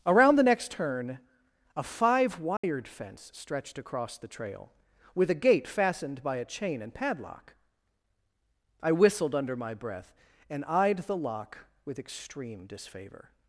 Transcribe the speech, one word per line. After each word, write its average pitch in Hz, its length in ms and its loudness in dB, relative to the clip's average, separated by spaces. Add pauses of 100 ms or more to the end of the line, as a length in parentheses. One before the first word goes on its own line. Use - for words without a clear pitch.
Around 262 340 8
the 277 60 8
next 247 280 4
turn 131 480 -4 (560)
a 151 80 -4
five 233 560 2
wired 160 480 -2
fence - 460 -16
stretched - 440 -8
across 123 400 -6
the 117 100 -14
trail, 98 440 -10 (420)
with 180 160 4
a 175 60 2
gate 190 320 4
fastened 147 560 -2
by 135 140 -2
a 120 80 -6
chain 160 360 -6
and 113 120 -12
padlock. 165 640 -8 (1300)
I 160 100 2
whistled 170 440 4
under 135 200 -2
my 117 180 -8
breath, 104 400 -10 (360)
and 143 160 -6
eyed 190 340 2
the 190 180 -4
lock 110 480 -8 (200)
with 135 140 -8
extreme 117 680 -12
disfavor. - 680 -16 (160)